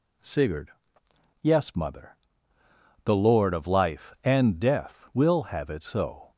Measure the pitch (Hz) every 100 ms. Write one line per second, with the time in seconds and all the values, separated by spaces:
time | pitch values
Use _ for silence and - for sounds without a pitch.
0 | _ _ - 151 123 76 69 _ _ _
1 | _ _ _ _ 151 156 - 87 76 69
2 | - _ _ _ _ _ _ _ _ _
3 | - 101 107 117 98 85 85 95 90 78
4 | - - 127 135 123 82 117 135 - -
5 | - 120 156 175 - 85 71 78 - 110
6 | 73 - -